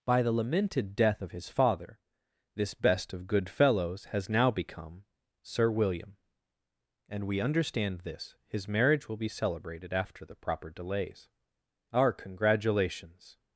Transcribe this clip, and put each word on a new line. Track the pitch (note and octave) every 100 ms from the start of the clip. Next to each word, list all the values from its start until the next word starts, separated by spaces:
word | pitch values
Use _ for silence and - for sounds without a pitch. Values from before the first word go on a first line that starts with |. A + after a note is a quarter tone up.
By | - B2+
the | A#2
lamented | A2+ A2+ E3+ G#3 C#3 G2
death | G2 A2 G#2
of | F#2
his | F2+ -
father, | - B2+ F2 F2 - _ _ _ _ _
this | - G2+
best | - - F#2 -
of | F2+ F#2+
good | G2+ F#2
fellows | - C#3+ G#2+ F2 G2
has | - G#2 F#2+
now | A2 B2+
become | G2+ E2+ - D#2+ F2 _ _ _ _
Sir | - - A#2
William, | A2 G2+ E2+ - - _ _ _ _ _ _ _ _ _
and | G2+ G2
we | G2
understand | A#2+ D#3 E3 A#2 G2+ F2+
this | F2 D#2 - _
his | _ G#2+ G2
marriage | G#2+ C3 D3+ -
will | A2
be | A2+
celebrated | - G#2 E2 E2+ E2 F2+
after | F#2 F#2 -
the | F#2
proper | - - D#2+ E2
delays. | E2+ F2+ G2+ F2 - - _ _ _ _ _ _
Our | B2 C3
congratulations!" | - G2 F#2 G#2+ G#2+ A2 G#2 F#2 - E2+ _ - - _